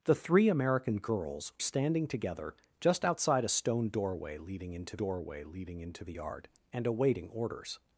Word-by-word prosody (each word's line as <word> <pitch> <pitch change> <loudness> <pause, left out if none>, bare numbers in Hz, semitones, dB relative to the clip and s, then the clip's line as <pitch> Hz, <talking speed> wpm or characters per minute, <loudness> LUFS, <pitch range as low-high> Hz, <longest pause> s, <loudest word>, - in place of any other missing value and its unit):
The 160 -2 +7
three 185 +8 +6
American 130 - +2
girls 90 -10 -4
standing 155 +3 +1
together 130 -5 -5 0.2
just 175 +2 +3
outside 145 -7 +3
a 110 - 0
stone 115 -2 +2
doorway 95 -7 -4
leading 90 +2 -9
into 85 0 -9
doorway 90 -8 -5
leading 85 +2 -11
into 85 +1 -11
the - - -12
yard - - -9 0.2
and 120 -1 -3
awaiting 125 +2 +2
orders. 115 -1 -6
115 Hz, 160 wpm, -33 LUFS, 90-135 Hz, 0.2 s, The